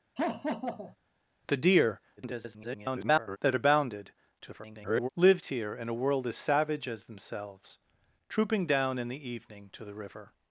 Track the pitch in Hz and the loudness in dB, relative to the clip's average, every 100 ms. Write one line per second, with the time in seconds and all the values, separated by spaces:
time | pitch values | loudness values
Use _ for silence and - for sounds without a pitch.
0 | _ - 320 - 302 240 254 - - - | _ -2 -2 0 -2 -2 -4 -6 -12 -16
1 | _ _ _ _ - 139 160 190 117 104 | _ _ _ _ -2 2 6 6 6 0
2 | _ - 113 120 113 104 110 113 104 131 | _ -14 -8 -8 -8 -10 -10 -6 -4 -4
3 | 101 156 107 98 135 123 131 151 139 104 | 2 2 2 0 2 4 6 4 4 -4
4 | 101 _ _ _ - - 110 107 101 113 | -10 _ _ _ -18 -14 -14 -12 -2 0
5 | 123 - 185 175 - 131 104 123 117 117 | 0 6 6 6 0 -2 -2 -4 -4 0
6 | 135 139 127 - - 147 151 151 135 110 | 0 2 0 -2 2 2 2 -2 -4 -8
7 | - 104 - 110 101 95 - - _ _ | -10 -14 -10 -8 -8 -12 -20 -20 _ _
8 | _ _ _ - 220 214 160 139 131 127 | _ _ _ 0 2 2 2 2 2 0
9 | 120 135 139 117 - 104 98 - 104 104 | -4 -6 -6 -8 -10 -16 -16 -12 -10 -8
10 | 101 110 98 _ _ | -10 -10 -16 _ _